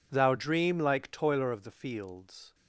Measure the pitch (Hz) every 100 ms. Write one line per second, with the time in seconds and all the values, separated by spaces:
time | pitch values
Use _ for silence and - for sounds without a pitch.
0 | _ 135 131 127 139 165 175 175 147 139
1 | - - 151 143 131 113 107 - 135 110
2 | 95 92 95 - - _